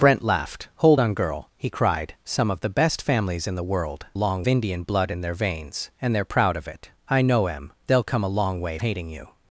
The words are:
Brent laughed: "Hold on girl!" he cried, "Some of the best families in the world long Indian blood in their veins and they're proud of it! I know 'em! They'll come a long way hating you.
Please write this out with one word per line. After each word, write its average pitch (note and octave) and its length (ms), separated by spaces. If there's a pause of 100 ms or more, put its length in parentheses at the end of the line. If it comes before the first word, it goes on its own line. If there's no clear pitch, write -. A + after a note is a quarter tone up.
Brent C#3 220
laughed: F#2+ 440 (100)
"Hold D#3 220
on A2+ 160
girl!" D#2 440
he B2 120
cried, E2 540
"Some - 280
of F#2 100
the A2 80
best D3+ 320
families G2 480
in F#2 80
the F2 100
world E2 380 (140)
long F#2+ 280
Indian G#2+ 380
blood F#2 260
in F2+ 120
their F2 120
veins E2 560 (120)
and A#2+ 120
they're G2+ 120
proud F#2+ 320
of D#2 100
it! - 220 (180)
I C3+ 140
know B2 240
'em! D2 260 (140)
They'll B2+ 180
come A2+ 200
a G2 100
long F#2+ 260
way E2 180
hating F2+ 320
you. D2+ 240 (180)